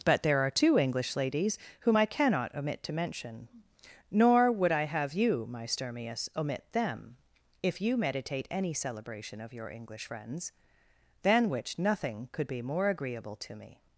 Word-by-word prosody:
But -, -, +4 dB
there 145 Hz, -3 st, +4 dB
are 135 Hz, 0 st, +2 dB
two 310 Hz, -, +6 dB
English 130 Hz, -2 st, +1 dB
ladies 145 Hz, +10 st, 0 dB, 0.2 s
whom 230 Hz, -2 st, +5 dB
I 215 Hz, 0 st, +7 dB
cannot 250 Hz, +2 st, +1 dB
omit 145 Hz, 0 st, -5 dB
to 160 Hz, -, -5 dB
mention; 120 Hz, -8 st, -6 dB, 0.6 s
nor 240 Hz, +3 st, +7 dB
would 185 Hz, -7 st, +2 dB
I 150 Hz, -2 st, +3 dB
have 150 Hz, -2 st, -2 dB
you, 200 Hz, -, +1 dB
my 120 Hz, -1 st, -9 dB
Sturmius, 115 Hz, -2 st, -4 dB
omit 150 Hz, -2 st, -3 dB
them, 210 Hz, -, -3 dB, 0.5 s
if 180 Hz, -1 st, -1 dB
you 235 Hz, +5 st, +1 dB
meditate 135 Hz, -, -2 dB
any 185 Hz, -2 st, -2 dB
celebration 110 Hz, -5 st, -7 dB
of 115 Hz, +2 st, -12 dB
your 110 Hz, -2 st, -10 dB
English 115 Hz, -1 st, -11 dB
friends, 115 Hz, +9 st, -8 dB, 0.7 s
than 225 Hz, +4 st, +6 dB
which -, -, -5 dB
nothing 145 Hz, -, -1 dB
could 150 Hz, -, -3 dB
be 130 Hz, -3 st, -6 dB
more 165 Hz, +11 st, 0 dB
agreeable 120 Hz, -, -4 dB
to 105 Hz, -, -11 dB
me. 105 Hz, -, -18 dB
145 Hz, 165 wpm, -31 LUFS, 120-195 Hz, 0.7 s, I